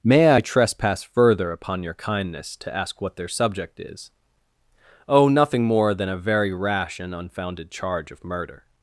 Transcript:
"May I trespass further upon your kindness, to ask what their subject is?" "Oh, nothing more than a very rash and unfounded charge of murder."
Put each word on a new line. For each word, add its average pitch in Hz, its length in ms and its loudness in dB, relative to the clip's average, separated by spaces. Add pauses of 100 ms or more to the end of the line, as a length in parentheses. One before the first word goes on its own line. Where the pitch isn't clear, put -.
"May 147 320 6
I 131 60 6
trespass - 640 0
further 104 480 2
upon 90 320 -6
your 85 120 -8
kindness, 95 640 -6
to - 160 -12
ask 90 280 -8
what 95 160 -6
their 87 100 -8
subject 98 540 -6
is?" - 300 -16 (960)
"Oh, 139 180 6
nothing 139 380 2
more 110 280 2
than 95 140 -2
a 95 100 -4
very 104 360 -2
rash 95 480 -4
and 90 120 -10
unfounded 87 560 -10
charge 87 440 -6
of - 100 -20
murder." 87 400 -10 (200)